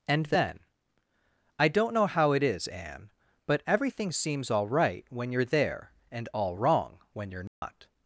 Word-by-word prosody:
And 150 +2 +2
then: 150 0 0 1.0
"I 150 - +7
don't 215 +8 +1
know 215 -3 +4
how 160 -5 +3
it 140 0 +2
is, 95 - 0
Anne. 105 0 -13 0.3
But 145 0 +1
everything 215 0 0
seems 145 -4 -2
all 105 -3 +1
right 155 +7 +1
when 120 0 -6
you're 125 0 +1
there, 140 +3 -1 0.2
and 115 -2 -9
all 95 -4 -3
wrong 150 - +1 0.2
when 105 -2 -9
you're 90 -1 -10
not." 100 - -14
145 Hz, 170 wpm, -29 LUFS, 115-160 Hz, 1.0 s, I